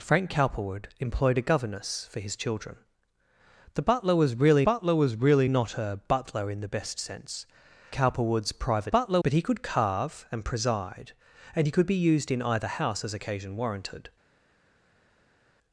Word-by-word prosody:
Frank 170 +4 +2
Cowperwood 105 -9 -1
employed 130 0 +1
a 130 - +2
governess 115 -10 -1
for 115 - -8
his 100 -1 -6
children. 110 -3 -6 1.0
The - - -1
butler 225 -6 +3
was 150 -6 +4
really 140 +3 +6
butler 175 - +3
was 145 -6 +3
really 135 +3 +5
not 125 -5 0
a 100 -3 -5
butler 120 -6 -1
in 100 0 -7
the 105 - -7
best - - -5
sense. - - -8 0.4
Cowperwood's 115 -5 0
private 110 - -2
butler. 225 -7 +3
But 145 - +2
he 160 +3 +4
could 240 +4 -2
carve 120 - -1
and 115 -4 -6
preside, 110 -4 -3 0.4
and 160 -2 +3
he 150 - 0
could 180 +1 +4
be 200 - +1
used 160 -7 +2
in 125 -2 0
either 115 -3 -1
house 100 -3 -2
as 110 -2 -6
occasion 100 -1 -7
warranted. 105 -5 -6
125 Hz, 160 wpm, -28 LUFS, 105-150 Hz, 1.0 s, really